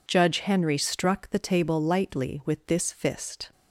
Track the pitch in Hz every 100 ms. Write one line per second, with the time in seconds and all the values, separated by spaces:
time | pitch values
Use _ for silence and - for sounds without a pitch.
0 | - 185 175 156 - 196 160 143 - -
1 | 180 202 - 202 - 180 160 160 156 180
2 | 190 143 131 147 147 156 - 170 - -
3 | 139 - - - - _ _